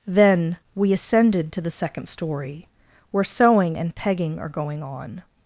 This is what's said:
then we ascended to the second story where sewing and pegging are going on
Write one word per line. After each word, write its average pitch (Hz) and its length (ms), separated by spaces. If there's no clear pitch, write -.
then 180 520
we 196 180
ascended 190 580
to 185 100
the 165 100
second - 380
story 147 600
where 196 140
sewing 202 520
and 165 180
pegging 170 440
are 156 100
going 147 340
on 135 400